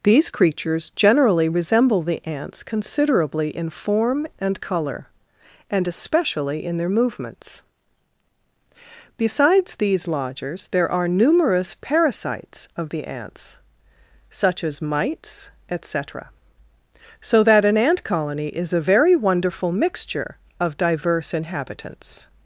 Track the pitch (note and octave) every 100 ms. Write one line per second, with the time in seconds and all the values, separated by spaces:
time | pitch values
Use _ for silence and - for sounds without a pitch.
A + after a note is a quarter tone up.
0 | G#3 A#3+ E4+ - E3+ - D#3+ D#3+ - -
1 | G3+ C4 B3+ E3+ E3 E3+ E3 A3+ B3+ G3
2 | D#3+ E3 - D3 D3 - - A3 - -
3 | D4 A#3+ D3+ D#3 D#3 - E3 - - G#3
4 | A#3 C#4+ D4+ _ G3 G3 - F3 D3 -
5 | - _ _ _ _ _ _ G3 F3+ -
6 | - D#4+ E4 - C#3 D3+ E3+ E3+ E3+ G#3
7 | B3 - A#2+ - - - _ _ _ _
8 | _ _ _ _ _ _ _ _ - -
9 | - - A3 - D4 F#4+ F#4 - G#3 F#3+
10 | - D3+ B2+ B2 C#3 E3+ - F#3 F3 F3+
11 | F3 F3+ B3+ E4+ D4 F#3 F#3 - - D#4
12 | D#4+ - C#3+ A2 - - - - D#3 D#3+
13 | C3+ C3 G#2+ - - - _ _ _ _
14 | _ _ _ - F#3+ E3+ D#3+ C#3+ D3+ D3
15 | G#3 D#4+ - - - _ - F3 - D3
16 | C#3 - - _ _ _ _ _ _ _
17 | - - - A3+ G#3+ G#3+ G#3 G#3+ B3+ F4+
18 | - F3 D3 D3 D3+ - F3 F3 D#3 G3+
19 | E4+ E4+ G#3 F3+ F3+ - F3 F3+ F4 -
20 | - D3+ - - _ _ F3 D3 E3+ D#3+
21 | E3+ E3 - D#3+ D#3+ F3 C3+ - - -
22 | - - - _